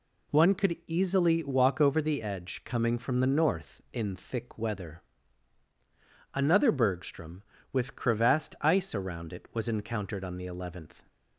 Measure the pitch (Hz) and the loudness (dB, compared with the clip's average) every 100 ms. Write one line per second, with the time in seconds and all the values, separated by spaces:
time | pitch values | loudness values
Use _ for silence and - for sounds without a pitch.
0 | _ _ _ 147 175 196 190 170 - 165 | _ _ _ 4 4 4 0 -2 -4 -2
1 | 185 190 175 165 143 131 127 131 143 147 | 2 2 4 2 0 4 4 6 4 4
2 | 151 143 107 95 90 - - 117 117 120 | 0 -2 -2 -6 -8 -12 -4 0 2 0
3 | - 123 131 143 156 82 - - _ 123 | 0 0 2 2 2 -2 -8 -20 _ -4
4 | 107 92 - 127 - - 110 101 85 80 | -4 -6 -6 -6 -6 -4 -4 -4 -8 -12
5 | _ _ _ _ _ _ _ _ _ _ | _ _ _ _ _ _ _ _ _ _
6 | _ _ _ 143 139 190 277 139 107 87 | _ _ _ -2 2 4 2 2 2 0
7 | - - 80 90 _ _ _ 131 123 - | -8 -10 -12 -12 _ _ _ -2 -2 -2
8 | 131 107 117 151 - - 151 185 - 104 | -2 2 2 2 -2 -2 0 2 0 -4
9 | 95 85 82 87 - 117 117 110 - 113 | -4 -6 -8 -10 -6 -4 -2 -2 -2 -6
10 | 98 101 92 90 90 90 90 87 78 - | -4 -4 -4 -6 -6 -6 -6 -8 -12 -18
11 | _ _ _ | _ _ _